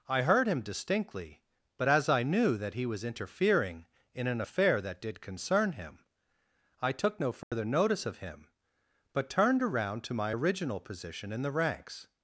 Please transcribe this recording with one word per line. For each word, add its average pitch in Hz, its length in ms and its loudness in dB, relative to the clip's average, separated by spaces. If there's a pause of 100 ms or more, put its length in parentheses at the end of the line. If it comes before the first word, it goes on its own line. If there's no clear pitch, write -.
I 131 160 2
heard 226 240 6
him 160 140 2
distinctly, 98 800 -4 (360)
but 127 120 2
as 147 220 4
I 123 140 4
knew 160 340 2
that 101 160 -4
he 123 120 -2
was 107 180 -4
interfering 110 840 0 (280)
in 127 140 -2
an 117 140 0
affair 131 420 2
that 92 200 -8
did 110 200 -8
concern 185 520 -2
him, 78 320 -14 (760)
I 131 100 0
took 202 280 -2
no 135 120 0
further 113 340 -6
notice 180 400 2
of 101 120 -6
him, 78 340 -14 (600)
but 135 160 -2
turned 247 340 4
around 113 420 -2
to - 80 -6
my 110 200 0
original 131 500 -2
position 92 500 -10
in 117 120 -4
the 143 80 -2
ranks. 147 580 -4 (160)